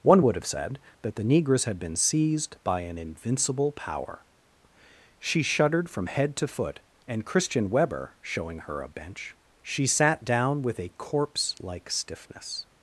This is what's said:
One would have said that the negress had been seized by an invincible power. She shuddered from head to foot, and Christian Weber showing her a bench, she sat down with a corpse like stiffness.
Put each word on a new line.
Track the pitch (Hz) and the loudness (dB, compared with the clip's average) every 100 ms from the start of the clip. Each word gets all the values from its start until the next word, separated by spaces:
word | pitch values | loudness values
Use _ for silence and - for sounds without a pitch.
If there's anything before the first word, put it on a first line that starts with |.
One | 139 190 | 10 10
would | 135 | 8
have | 87 - | 2 -4
said | 71 76 139 - _ | -4 -6 -8 -14 _
that | 110 - | -8 -2
the | |
negress | 110 160 143 131 | 4 4 6 2
had | 120 90 | 2 -4
been | 87 82 | -6 0
seized | - 156 156 156 - - | 0 2 2 0 -4 -6
by | - 90 | -2 -2
an | 87 82 | -4 -8
invincible | 80 82 113 135 - 131 143 | -10 -8 -4 -2 0 0 -2
power. | - - 73 65 - _ _ _ _ _ _ - - - _ | -2 -6 -6 -8 -12 _ _ _ _ _ _ -20 -20 -20 _
She | - 170 | -2 0
shuddered | 135 - 151 165 175 | 0 2 4 2 -2
from | - 90 | -4 -4
head | - 147 143 | 0 0 -2
to | 147 | -4
foot, | - 85 - _ _ - | -2 -4 -6 _ _ -8
and | 113 | -8
Christian | - 185 - 123 101 | 0 0 2 -2 2
Weber | 123 160 67 67 _ | 2 2 -2 -10 _
showing | - - 82 80 | -10 -8 -6 -10
her | - 73 | -8 -8
a | 67 | -8
bench, | 73 80 - - - _ _ | -12 -14 -14 -16 -18 _ _
she | - - 135 | -8 -2 0
sat | - 151 156 | 4 4 4
down | 120 120 131 147 | 0 2 2 0
with | 127 107 | -2 -4
a | 90 - | -8 -10
corpse | - 143 147 - - - | -4 -2 -2 -2 -4 -6
like | 95 90 - | -10 -10 -6
stiffness. | - - 82 - - - - - _ | -6 -6 -12 -14 -16 -12 -12 -12 _